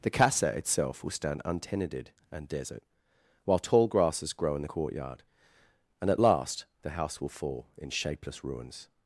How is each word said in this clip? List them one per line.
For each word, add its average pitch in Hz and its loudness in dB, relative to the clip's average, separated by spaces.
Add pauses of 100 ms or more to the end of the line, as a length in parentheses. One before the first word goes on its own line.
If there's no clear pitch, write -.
The - 0
casa - 4
itself 65 -2
will - -4
stand 73 -4
untenanted 85 -4 (200)
and 78 -10
desert, - -8 (640)
while 92 4
tall 117 6
grasses 82 2
grow 76 -2
in 73 -4
the 71 -6
courtyard, 67 -6 (800)
and 95 0
at 98 2
last 90 4 (160)
the 73 -6
house 78 -6
will 71 -4
fall 65 -8 (100)
in 71 -12
shapeless - -6
ruins." 64 -10 (160)